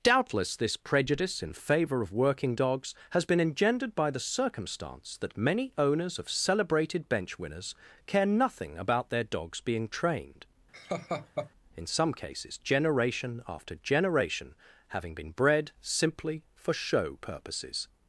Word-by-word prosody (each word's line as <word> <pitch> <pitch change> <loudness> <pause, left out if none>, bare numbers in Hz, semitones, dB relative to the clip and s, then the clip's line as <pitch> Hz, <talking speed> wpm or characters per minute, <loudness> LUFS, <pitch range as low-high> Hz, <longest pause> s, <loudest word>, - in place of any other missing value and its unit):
Doubtless 250 +1 +5
this - - 0
prejudice 145 +6 +1
in - - -8
favour 145 -4 +2
of 105 - -5
working 130 +2 +2
dogs 130 +1 0 0.2
has 175 0 +3
been 175 +1 +4
engendered 215 - +3
by 155 -7 +2
the 135 -3 -4
circumstance 255 - -4
that - - -7
many 260 +2 +1
owners 155 +5 +2
of - - -10
celebrated 160 -4 +2
bench 105 - -2
winners 90 +4 -9 0.3
care 200 0 +4
nothing 220 +5 +1
about 120 0 0
their 120 0 +1
dogs 85 -6 -6
being 115 -2 -1
trained, 165 +7 -3 1.3
in 85 +1 -12
some - - +2
cases - - -9
generation 125 -4 +2
after - - -10
generation - - +2 0.4
having 85 -4 -7
been 80 +1 -11
bred 150 - +4
simply 160 -1 0
for - - -2
show 70 - 0
purposes. - - -6
145 Hz, 135 wpm, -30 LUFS, 120-175 Hz, 1.3 s, Doubtless